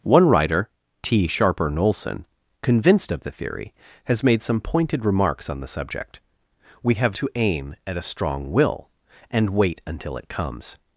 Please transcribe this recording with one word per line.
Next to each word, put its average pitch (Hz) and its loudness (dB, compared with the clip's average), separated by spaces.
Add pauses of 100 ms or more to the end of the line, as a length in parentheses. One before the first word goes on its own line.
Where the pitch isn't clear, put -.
One 160 6
writer, 85 4 (340)
T. 101 2
Sharper 87 0
Knowlson, 82 -2 (380)
convinced 123 2
of 71 -6
the - -10
theory, - -10 (320)
has 120 0
made 117 4
some 113 0
pointed 156 -2
remarks 98 0
on 69 -6
the 67 -10
subject: - -8 (600)
"We 120 2
have 113 -2
to 135 -4
aim 80 -2 (100)
at 90 -6
a 85 -6
strong 69 -4
will, 131 0 (420)
and 110 0
wait 98 0
until 78 -8
it - -12
'comes.' 65 -8 (200)